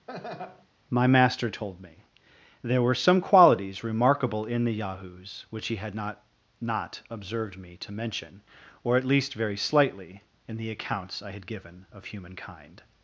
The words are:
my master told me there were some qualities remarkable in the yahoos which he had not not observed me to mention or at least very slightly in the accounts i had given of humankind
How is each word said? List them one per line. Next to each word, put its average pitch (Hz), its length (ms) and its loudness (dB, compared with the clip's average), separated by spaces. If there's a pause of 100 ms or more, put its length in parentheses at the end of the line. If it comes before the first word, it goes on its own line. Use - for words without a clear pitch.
(920)
my 123 140 4
master 127 460 4
told 95 280 -10
me 92 280 -20 (560)
there 123 180 2
were 123 140 2
some 180 240 4
qualities 120 640 6
remarkable 113 600 2
in 120 200 -2
the 117 100 0
yahoos 92 800 -8
which 110 160 -8
he 113 80 -4
had 98 180 -8
not 104 260 -8 (400)
not 110 420 -6 (100)
observed 101 480 -6
me 87 160 -16
to - 160 -14
mention 101 500 -8 (400)
or 120 160 2
at 131 80 2
least 135 300 2
very 104 200 -2
slightly 101 680 0 (240)
in 110 100 -8
the 113 140 -6
accounts 98 500 -8
i 101 80 -10
had 98 160 -12
given 92 460 -12
of 98 140 -16
humankind 90 760 -14 (220)